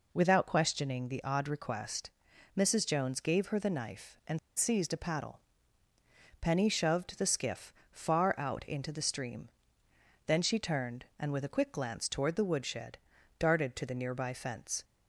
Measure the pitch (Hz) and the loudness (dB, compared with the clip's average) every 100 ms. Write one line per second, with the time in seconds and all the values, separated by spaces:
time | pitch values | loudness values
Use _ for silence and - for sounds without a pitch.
0 | _ 160 180 190 - 165 160 - 143 127 | _ 2 6 6 6 2 2 0 -2 -2
1 | 123 135 - 139 143 147 - 107 110 - | -2 -4 0 -2 0 -4 -4 -4 -4 -8
2 | - _ _ - - - 196 226 - 147 | -10 _ _ -20 -8 2 2 2 2 0
3 | 131 131 - 180 190 208 202 156 113 95 | 0 -2 2 2 2 -2 0 -2 -6 -10
4 | - - - 160 _ - - 226 165 165 | -16 -18 -6 -6 _ -2 2 2 0 -2
5 | - 151 113 - _ _ _ _ _ _ | -2 -4 -6 -14 _ _ _ _ _ _
6 | _ - - - 170 170 214 - 160 175 | _ -20 -20 -4 2 4 4 4 2 2
7 | 180 - 196 - 123 92 - - _ - | 0 -4 -2 0 -2 -4 -10 -20 _ -8
8 | - 160 190 - 139 - - 143 135 151 | 2 4 4 2 -2 -4 -4 -6 -4 -2
9 | - - 123 117 123 _ _ _ _ _ | -4 -2 -6 -8 -14 _ _ _ _ _
10 | _ _ - 156 170 220 - 147 123 120 | _ _ 2 2 4 0 0 0 -2 -8
11 | - - 147 143 135 - 277 - 123 107 | -14 -6 -2 -2 0 0 0 0 -4 -4
12 | - - 143 170 202 151 127 117 117 - | -4 0 0 2 0 0 -2 -8 -10 -16
13 | _ _ _ _ 160 165 135 - 127 127 | _ _ _ _ 2 4 0 -4 -6 -4
14 | 127 127 127 127 131 110 - - - _ | -4 -2 -4 -4 -8 -8 -6 -8 -8 _